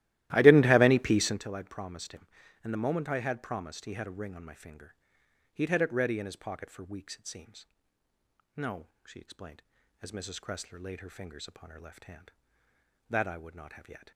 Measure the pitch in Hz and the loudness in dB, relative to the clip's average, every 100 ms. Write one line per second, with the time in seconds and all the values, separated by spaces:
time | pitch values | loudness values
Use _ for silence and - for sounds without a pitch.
0 | _ _ _ - 135 151 123 123 123 127 | _ _ _ 10 12 12 8 8 8 6
1 | - 107 - 104 110 98 92 - 95 87 | 4 2 2 -4 -6 -10 -10 -12 -10 -12
2 | - - - - - _ 113 110 120 165 | -14 -16 -20 -20 -20 _ -6 -2 -2 -2
3 | 151 135 131 120 - 113 85 - - 101 | -4 -4 -4 -6 -6 -8 -8 -12 -10 -10
4 | 104 92 104 87 80 78 - 76 73 _ | -8 -8 -10 -10 -14 -16 -18 -18 -20 _
5 | _ _ _ _ _ - 151 175 165 120 | _ _ _ _ _ -6 -2 0 0 0
6 | 123 107 101 92 - 92 98 - 92 101 | 0 -2 -6 -10 -12 -10 -12 -16 -12 -12
7 | - - - - - - - _ _ _ | -12 -16 -14 -16 -18 -20 -20 _ _ _
8 | _ _ _ _ _ - 139 92 80 _ | _ _ _ _ _ -8 -8 -8 -14 _
9 | - - - - 87 76 _ _ _ _ | -20 -20 -18 -16 -16 -16 _ _ _ _
10 | 101 104 95 90 - 92 - 87 92 90 | -12 -10 -10 -12 -8 -8 -10 -12 -10 -10
11 | 92 - 90 73 - - 80 80 82 - | -14 -14 -14 -12 -16 -16 -20 -18 -18 -18
12 | - 80 - _ _ _ _ _ _ _ | -20 -20 -20 _ _ _ _ _ _ _
13 | _ 113 101 85 80 85 73 - - - | _ -2 -2 -6 -14 -16 -18 -20 -18 -20
14 | - | -20